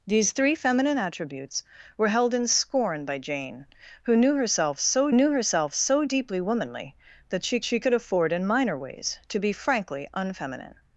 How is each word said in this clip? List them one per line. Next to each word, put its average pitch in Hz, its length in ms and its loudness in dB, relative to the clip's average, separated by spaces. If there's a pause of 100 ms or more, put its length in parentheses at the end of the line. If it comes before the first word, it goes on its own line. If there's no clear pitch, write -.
These 208 240 2
three 277 240 2
feminine 269 420 2
attributes 147 640 -6 (340)
were 214 120 2
held 240 260 2
in 240 140 0
scorn 190 580 0
by 139 140 -4
Jane, 135 480 -8 (340)
who 233 160 4
knew 254 160 6
herself 190 460 0
so 285 340 2
knew 269 160 6
herself 190 440 0
so 285 300 0
deeply 254 360 -2
womanly 147 560 -4 (340)
that 185 140 -4
she 247 200 -2
she 233 160 -2
could 240 140 2
afford 180 400 2
in 180 140 -2
minor 214 320 0
ways - 400 -8 (100)
to 220 100 -2
be 202 140 0
frankly 190 600 -4
unfeminine. 185 600 -8 (220)